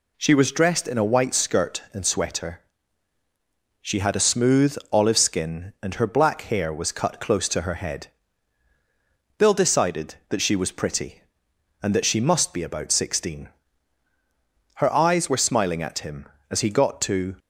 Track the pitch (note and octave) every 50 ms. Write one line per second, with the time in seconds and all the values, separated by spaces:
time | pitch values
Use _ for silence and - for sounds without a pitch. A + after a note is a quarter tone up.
0 | _ _ _ _ - - D3+ C3+ C3+ C3+ - - E3 F3 E3+ - - - B2 A#2
1 | G#2 G#2+ A#2+ B2+ C3 B2+ - - - - - G2+ F2 - - - - - - G2
2 | F#2 - - F#2+ E2+ E2 - - - E2+ E2 - _ _ _ _ _ _ _ _
3 | _ _ _ _ _ _ _ _ _ _ _ _ _ _ _ _ _ - - G2+
4 | F#2+ G2+ G2 G2 - - - B2 A#2+ B2+ C3 C3+ C#3 C#3+ C#3+ - - _ - G#2+
5 | G#2+ A2 A2+ - - - - F2+ D#2+ D#2+ E2 E2 F2+ G2 - _ - G2 F2+ -
6 | A#2+ G#2 - C3+ D#3 D3+ - - - - A#2 G2+ E2+ D#2+ D#2 D2+ E2 - - -
7 | - F#2+ - - - - A2 F#2+ - - - F#2+ E2+ F#2 E2+ - F#2+ D#2+ C#2+ -
8 | - - _ _ _ _ _ _ _ _ _ _ _ _ _ _ _ _ _ _
9 | _ _ _ _ _ _ _ _ G#3 G#3+ G3+ - F#3 - - C3+ G#2 F2+ D#2+ D#2
10 | D#2 - - - _ _ - G2 - - G#2+ F#2 F2+ F2 - - - F2+ - -
11 | D2 C#2 - _ _ _ _ _ _ _ _ _ _ _ _ _ - G#2 G2 F#2
12 | - - - A2 A#2 D#3 F3+ - - - - F2 E2 D2 D#2+ D#2 D2+ - - -
13 | F2+ - - - - F2+ D#2 C#2+ C#2 - _ _ _ _ _ _ _ _ _ _
14 | _ _ _ _ _ _ _ _ _ _ _ _ _ _ _ - D3 C3 - C#3
15 | D#3+ E3+ F3 F3 E3 - C3+ - - - C3 A#2 G2+ F2+ E2+ E2 D#2+ C2+ - -
16 | - D#2 D2 C#2 - - _ _ _ _ G2+ - - G#2+ G2+ C#3 C#3 G2+ - -
17 | - - G2+ F#2 F#2 F#2 F#2+ - _